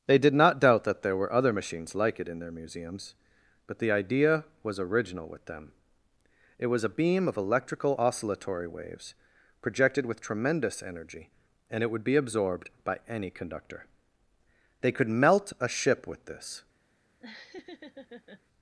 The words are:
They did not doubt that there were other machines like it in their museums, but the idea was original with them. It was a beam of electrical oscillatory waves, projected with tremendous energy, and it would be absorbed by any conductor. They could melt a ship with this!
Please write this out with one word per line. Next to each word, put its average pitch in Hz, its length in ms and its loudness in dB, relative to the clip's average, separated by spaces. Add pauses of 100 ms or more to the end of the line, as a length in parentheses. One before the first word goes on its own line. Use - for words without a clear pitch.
They 139 100 8
did 135 160 6
not 147 260 6
doubt 123 260 6
that - 180 -2
there 95 120 0
were 95 160 -2
other 123 220 2
machines 85 420 -8
like 107 240 0
it 87 80 -8
in 85 120 -10
their 85 120 -10
museums, 85 640 -12 (520)
but - 120 -10
the 113 120 0
idea 135 540 2 (180)
was 101 160 -6
original 90 480 -2
with 82 180 -16
them. 76 260 -14 (880)
It 123 80 -2
was 120 160 0
a 110 60 0
beam 175 380 2
of 120 100 -2
electrical 127 600 0
oscillatory 98 680 -2
waves, 82 460 -14 (460)
projected 127 460 2
with 117 140 -4
tremendous 117 600 -2
energy, 85 480 -14 (400)
and 110 120 -2
it 117 80 0
would 110 140 -4
be 131 120 2
absorbed 104 540 0 (140)
by 92 140 -2 (100)
any 104 220 -6
conductor. 82 560 -12 (920)
They 127 120 2
could 120 160 2
melt 156 520 6
a 120 80 0
ship - 380 0
with - 200 -12
this! - 360 -14 (2000)